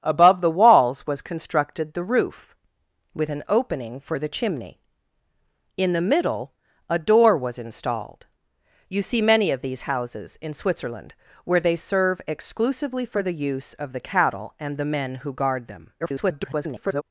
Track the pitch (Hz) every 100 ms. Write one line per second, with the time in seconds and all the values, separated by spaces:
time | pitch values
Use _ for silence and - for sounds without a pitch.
0 | 160 151 175 185 170 160 233 175 123 139
1 | - 143 - 165 - 156 143 - 156 175
2 | 180 240 113 - - _ _ _ _ _
3 | _ - 151 147 - 220 254 143 113 127
4 | - 143 151 - 226 147 90 - _ _
5 | _ _ _ _ _ _ _ - 185 170
6 | 180 320 202 107 135 _ _ _ - 170
7 | 156 220 226 165 123 123 117 - 131 117
8 | 104 - - _ _ _ _ _ _ 190
9 | 196 233 220 220 190 131 135 127 - 131
10 | 120 110 90 - 156 147 - 170 123 113
11 | 58 - _ - - 180 170 165 - 196
12 | 185 185 - 156 - - 240 262 277 254
13 | 247 208 185 165 143 135 - - 139 127
14 | - 190 151 104 110 _ 147 143 147 147
15 | 135 131 143 131 135 131 117 95 - _
16 | 165 135 196 143 - 151 147 117 - 143
17 | -